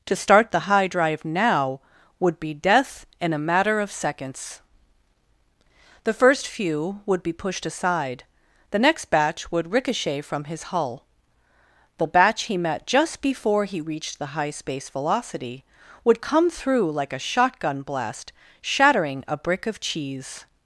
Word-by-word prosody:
To 195 - +1
start 210 +4 +6
the 175 -3 0
high 200 -1 +4
drive 160 -4 -1
now 160 - +1 0.4
would 175 -3 +1
be 155 0 -6
death 200 - +3
in 170 -2 -1
a 150 0 -4
matter 195 +6 +3
of 205 -1 -3
seconds. 140 -4 -7 1.4
The 225 - +1
first 260 +4 +5
few 185 +1 -4
would 190 -3 0
be 170 -1 -4
pushed 185 +1 -6
aside, 160 -6 -2 0.5
the 205 - 0
next 310 +6 +4
batch 155 0 +1
would 170 0 -2
ricochet 245 - -1
from 145 0 -7
his 160 0 -9
hull. 155 -10 -4 0.9
The 165 - +1
batch 190 +7 +5
he 205 -5 -3
met 165 -4 -3
just 290 +6 +2
before 220 -7 0
he 195 -5 -7
reached 155 0 -7
the 145 -1 -9
high 150 -2 -3
space 140 -2 -8
velocity 135 - -4 0.4
would 230 -2 +5
come 315 +7 +3
through 265 - 0
like 140 -3 -4
a 130 - -6
shotgun 165 - 0
blast 135 -2 -7 0.3
shattering 185 - +3
a 150 - -3
brick 175 - -3
of 220 - -5
cheese. 135 -4 -6
175 Hz, 155 wpm, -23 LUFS, 150-215 Hz, 1.4 s, start